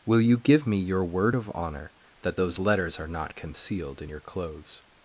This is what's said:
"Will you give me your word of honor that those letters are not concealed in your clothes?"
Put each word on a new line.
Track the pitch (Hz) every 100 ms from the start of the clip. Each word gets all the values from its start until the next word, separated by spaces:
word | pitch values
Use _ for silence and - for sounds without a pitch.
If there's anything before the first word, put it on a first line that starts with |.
"Will | - 113
you | 113 120
give | 123 151
me | 131 101
your | 92 95
word | 90 90 107
of | 127 104
honor | - 85 73 76 _ _ _
that | 90 87
those | 90 85
letters | 98 101 85 -
are | 80
not | 82 78 -
concealed | 80 - - 98 73 -
in | 78
your | 76
clothes?" | - 95 85 76 73 - _ _